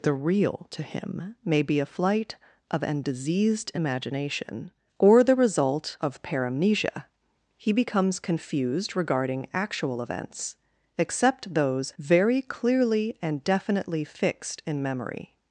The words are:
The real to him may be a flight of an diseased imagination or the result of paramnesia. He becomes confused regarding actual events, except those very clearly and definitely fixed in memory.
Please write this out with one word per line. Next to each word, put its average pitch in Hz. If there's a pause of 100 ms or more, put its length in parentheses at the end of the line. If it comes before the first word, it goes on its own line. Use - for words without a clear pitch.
The 147
real 160
to -
him - (100)
may 156
be 147
a 143
flight 202 (360)
of 156
an 147
diseased 165
imagination 139 (260)
or 220
the 254
result 156
of 143
paramnesia. 143 (520)
He -
becomes 190
confused 156
regarding 131
actual 156
events, - (420)
except 202
those 135
very 180
clearly 233
and 151
definitely 190
fixed -
in 143
memory. 131 (140)